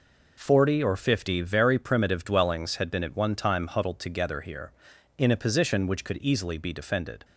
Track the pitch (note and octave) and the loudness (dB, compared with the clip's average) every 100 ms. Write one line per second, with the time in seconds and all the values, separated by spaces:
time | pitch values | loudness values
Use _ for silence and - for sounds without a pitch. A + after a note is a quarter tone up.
0 | _ _ _ - - C#3 C#3 D3+ B2+ F#2+ | _ _ _ -14 4 6 6 2 0 0
1 | - A2 - F2+ F2 G#2 A#2+ B2+ - B2 | 0 0 0 -2 0 2 4 2 0 0
2 | G2 F2+ - G2 F2 E2 E2+ - F2 F#2 | 2 0 2 2 4 0 -4 -4 -4 -2
3 | E2+ - G#2+ G2+ G#2 F#2 E2+ A2 F#2+ F2 | -4 -2 -2 0 0 0 -2 -2 -4 -6
4 | F#2 F2 F2 D2 D#2+ C#2+ - _ - - | -8 -4 -4 -4 -8 -12 -14 _ -20 -20
5 | _ - B2+ A#2 A#2 B2 E3+ G2+ F#2 F#2+ | _ 0 2 2 2 0 2 0 0 -2
6 | - G2+ C#3 C3 F2 D#2+ F2 D2 - G2 | -4 -4 -2 -2 -2 -6 -6 -8 -4 -4
7 | D#2+ A1 - | -4 -12 -20